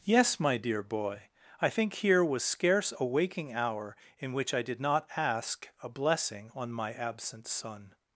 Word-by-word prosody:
"Yes, 240 +4 +6
my 140 -4 +3
dear 115 -2 -2
boy; 105 -1 -5 0.4
I - - +4
think 220 -3 0
here 185 -3 +5
was 135 -6 0
scarce 190 +2 +3
a 130 - +1
waking 155 - -1
hour 110 -3 -3 0.2
in 130 -2 -7
which 135 -1 -1
I 120 - +1
did 125 +1 -6
not 145 +2 +2
ask 115 -8 -1
a 125 - -8
blessing 120 -6 0
on 125 -3 -6
my 110 -2 -4
absent 115 -1 -7
son." 100 -4 -6
125 Hz, 175 wpm, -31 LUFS, 110-160 Hz, 0.4 s, Yes